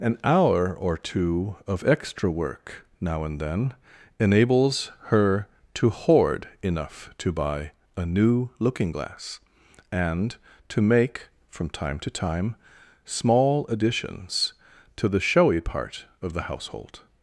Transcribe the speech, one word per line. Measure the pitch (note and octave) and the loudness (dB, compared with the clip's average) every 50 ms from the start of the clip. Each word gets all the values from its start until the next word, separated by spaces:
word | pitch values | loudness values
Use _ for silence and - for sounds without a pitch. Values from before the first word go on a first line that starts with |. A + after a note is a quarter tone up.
| - | 0
An | A#2 A#2 - - | -2 -2 0 0
hour | B2 D#3+ F#3+ F3+ C3 F#2 F2 F2+ F#2 F2 | 2 4 4 4 4 4 2 2 0 -2
or | - - F2+ E2 | -2 -2 -2 -2
two | D#2 - - - F#2+ F2 E2+ E2+ F2 F#2 G#2 F#2+ - - | -2 -6 -4 -2 0 0 2 0 0 -2 -4 -8 -10 -6
of | - G2 F2+ - | -6 -6 -2 2
extra | A#2+ D3 - - - - - - F#2 | 2 2 2 0 -14 -6 -2 -2 -2
work | D#2+ E2+ D#2+ C2+ A#1+ - _ - - - - _ _ _ | 0 -2 -4 -4 -6 -10 _ -18 -18 -18 -20 _ _ _
now | F#2 E2+ D#2+ D#2 D#2 | -4 -4 -4 -4 -4
and | D#2 D2+ D2 | -6 -6 -6
then | D#2 D2+ D#2+ G2 B2 C3 - _ _ - - - - - _ - | -6 -4 -2 -2 -2 -4 -6 _ _ -20 -20 -20 -20 -20 _ 0
enables | A2+ G2 G2+ G#2 A#2+ B2 B2+ B2+ C3 C#3 C3+ - - - - _ - - | 2 4 6 6 6 6 4 4 4 2 0 -2 -8 -10 -14 _ -2 2
her | A#2 G#2+ G#2 G2 F#2+ G2+ G2+ _ _ _ _ _ _ | 2 4 4 4 2 0 -4 _ _ _ _ _ _
to | - - A#2 | 0 0 0
hoard | - - - - E3 C3+ F2 D2 C#2 - - - - _ - | 0 2 2 4 6 6 6 4 0 -4 -8 -16 -16 _ -4
enough | F#2+ E2+ D#2+ D2 - - - - - - - | -2 -2 -2 -4 -8 -12 -20 -20 -20 -16 -6
to | - F#2 | -4 -4
buy | D#2+ D#2+ D2 D2 D2 D2 D2+ D#2 _ _ _ _ _ | -2 -2 -2 -2 -4 -6 -8 -10 _ _ _ _ _
a | F#2+ F2 | -6 -4
new | E2+ E2+ G2 G#2+ A#2 A#2+ B2 B2+ B2 _ | 0 2 4 4 4 4 2 -2 -4 _
looking | _ A2 B2 - - G#2+ E2+ | _ -2 -2 0 0 -4 -2
glass, | D2 D2 - - - - - - - - _ _ _ _ _ _ _ - _ _ | -2 -6 -8 -8 -12 -16 -14 -14 -16 -16 _ _ _ _ _ _ _ -20 _ _
and | - F2+ F2 E2 E2 F2 G2+ A#2+ - - _ - - _ _ _ | -2 -2 0 0 0 -2 -2 -4 -6 -10 _ -20 -20 _ _ _
to | - - | 0 2
make | G#2 G#2+ A#2+ A#2+ A#2 C3+ - - - _ _ _ _ _ | 4 6 6 4 4 2 -2 -14 -20 _ _ _ _ _
from | - - E2+ D#2 | -8 -8 -6 -6
time | - - - C#2+ C#2+ - | -6 -6 -6 -6 -4 -4
to | - - | -8 -8
time | - - F#2+ E2+ D#2+ F2 F#2 A#2 A2 _ _ - - - - _ _ _ _ | -6 -4 -4 -2 -2 -2 -4 -4 -6 _ _ -20 -20 -20 -20 _ _ _ _
small | - - - - A#2 A#2 B2 C3+ C#3 C#3+ D3 - | -12 -10 -2 2 4 4 4 4 2 0 -2 -2
additions | - A#2 G#2+ G#2+ A2+ A#2+ - - - - - F#2+ F2+ - - - - - _ _ - - - _ _ _ | -4 -2 0 0 0 0 -2 -6 -8 -12 -14 -12 -8 -4 -4 -4 -4 -6 _ _ -20 -20 -20 _ _ _
to | - - G2+ | -2 0 2
the | F#2+ F#2+ | 2 0
showy | - - - E3+ F3+ C#3+ E2+ E2 | 0 2 4 4 4 4 4 2
part | - - - C#2+ A#1 - - - - _ _ _ | -2 -4 -6 -6 -8 -8 -12 -16 -18 _ _ _
of | - F2+ | -10 -6
the | E2 E2+ | -6 -6
household. | - - C#2 C2 - - - G#1+ - - - - _ _ _ _ | -6 -6 -8 -10 -10 -12 -12 -14 -14 -16 -20 -20 _ _ _ _